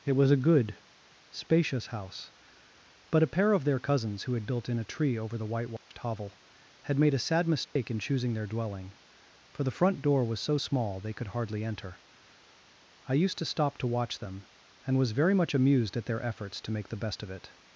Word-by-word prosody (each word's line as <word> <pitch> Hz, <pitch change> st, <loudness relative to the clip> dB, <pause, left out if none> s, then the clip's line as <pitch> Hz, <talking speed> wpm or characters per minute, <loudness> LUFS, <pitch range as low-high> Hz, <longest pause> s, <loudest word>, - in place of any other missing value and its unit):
It 140 Hz, -2 st, +1 dB
was 140 Hz, 0 st, +6 dB
a 145 Hz, -, +8 dB
good, 130 Hz, -6 st, +4 dB, 0.6 s
spacious 155 Hz, -7 st, +1 dB
house, 105 Hz, -5 st, -9 dB, 0.8 s
but 160 Hz, 0 st, +5 dB
a 160 Hz, -, +6 dB
pair 195 Hz, +10 st, +3 dB
of 190 Hz, -9 st, +2 dB
their 145 Hz, -2 st, +3 dB
cousins 115 Hz, -7 st, -1 dB
who 125 Hz, -, -3 dB
had 115 Hz, -3 st, -3 dB
built 120 Hz, -3 st, -3 dB
in 120 Hz, -1 st, -1 dB
a -, -, -3 dB
tree 135 Hz, +3 st, -1 dB
over 110 Hz, +1 st, -5 dB
the 110 Hz, -, -5 dB
whitewashed 115 Hz, +1 st, -6 dB
hovel 105 Hz, -4 st, -7 dB, 0.4 s
had 145 Hz, -, -1 dB
made 150 Hz, 0 st, +5 dB
a 135 Hz, -, +2 dB
sad 165 Hz, +7 st, +2 dB
mistake 145 Hz, -5 st, -1 dB
in 110 Hz, -, -2 dB
choosing 125 Hz, +1 st, -1 dB
their 110 Hz, -1 st, -4 dB
dwelling 100 Hz, -3 st, -6 dB, 0.6 s
for -, -, -3 dB
the 130 Hz, -2 st, -3 dB
front 185 Hz, -3 st, +3 dB
door 140 Hz, -2 st, +4 dB
was 115 Hz, -2 st, -2 dB
so 150 Hz, -1 st, +1 dB
small 115 Hz, -9 st, -1 dB
they 110 Hz, +3 st, -7 dB
could 115 Hz, -1 st, -7 dB
hardly 110 Hz, -1 st, -4 dB
enter! 105 Hz, -4 st, -7 dB, 1.1 s
I 130 Hz, -, -1 dB
used 180 Hz, +7 st, +3 dB
to 165 Hz, -, -3 dB
stop 150 Hz, -2 st, 0 dB
to 125 Hz, -, -2 dB
watch 120 Hz, -1 st, -2 dB
them, 95 Hz, 0 st, -10 dB, 0.4 s
and 130 Hz, 0 st, +2 dB
was 130 Hz, -4 st, +2 dB
very 160 Hz, -, +4 dB
much 175 Hz, -6 st, +2 dB
amused 130 Hz, -6 st, +4 dB
at 120 Hz, -3 st, -3 dB
their 115 Hz, -2 st, -2 dB
efforts 110 Hz, -5 st, -6 dB
to -, -, -7 dB
make 105 Hz, -2 st, -5 dB
the 115 Hz, -, -6 dB
best 105 Hz, 0 st, -5 dB
of 100 Hz, -, -9 dB
it. 95 Hz, -1 st, -13 dB
120 Hz, 215 wpm, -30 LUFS, 110-140 Hz, 1.1 s, a